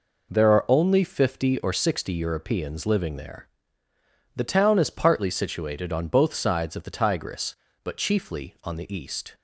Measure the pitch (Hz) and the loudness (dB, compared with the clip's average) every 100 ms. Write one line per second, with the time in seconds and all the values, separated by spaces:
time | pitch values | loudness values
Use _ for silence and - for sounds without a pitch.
0 | _ _ _ 104 110 107 - 135 185 190 | _ _ _ 4 6 6 6 2 4 2
1 | 185 - 131 - 131 131 98 - - - | 2 0 0 2 -2 0 -2 0 -2 -2
2 | - 87 82 80 - 104 73 78 107 104 | -4 -2 -2 -4 -2 -4 -4 -6 0 0
3 | 82 71 69 - - _ _ _ _ _ | 0 -6 -10 -16 -18 _ _ _ _ _
4 | _ _ _ - 123 190 208 208 160 - | _ _ _ -8 0 4 4 4 2 2
5 | 165 - 98 - 95 - 76 73 87 82 | 2 2 0 -2 -4 -4 -6 -6 -4 -4
6 | 82 127 156 - 110 85 82 95 - - | 2 2 2 0 0 0 -2 -8 -12 -2
7 | 110 90 - - - - _ _ - - | 0 0 -6 -8 -10 -10 _ _ -10 -6
8 | - 202 - 76 69 _ 85 82 85 98 | -2 -2 -2 -8 -8 _ -8 -8 -6 -8
9 | 67 - - _ | -8 -12 -12 _